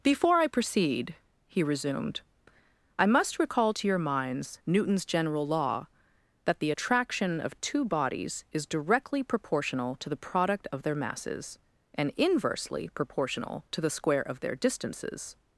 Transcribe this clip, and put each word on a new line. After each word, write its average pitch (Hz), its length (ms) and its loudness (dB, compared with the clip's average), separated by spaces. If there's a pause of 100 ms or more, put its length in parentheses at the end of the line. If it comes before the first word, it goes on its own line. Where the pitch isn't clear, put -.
"Before 339 360 6
I 320 80 6
proceed," 165 640 0 (340)
he - 140 0
resumed, 143 600 -2 (760)
"I 190 80 6
must 254 320 4
recall 240 380 2
to - 120 -2
your 190 120 2
minds 139 680 -2
Newton's 190 400 2
general 151 400 0
law, 143 440 0 (560)
'that 175 140 2
the 151 120 0
attraction 190 720 0
of - 180 -6
two 285 260 -2
bodies 147 680 -2
is 147 120 -2
directly 233 600 0
proportional 135 720 -2
to - 120 -10
the 143 140 -4
product 190 480 0
of 135 120 -6
their 151 120 0
masses, - 640 -6 (340)
and 147 200 -2
inversely 196 760 0
proportional - 840 -4
to - 80 -4
the 156 100 0
square 143 320 0
of 131 160 -8
their 120 160 -4
distances. - 800 -4 (220)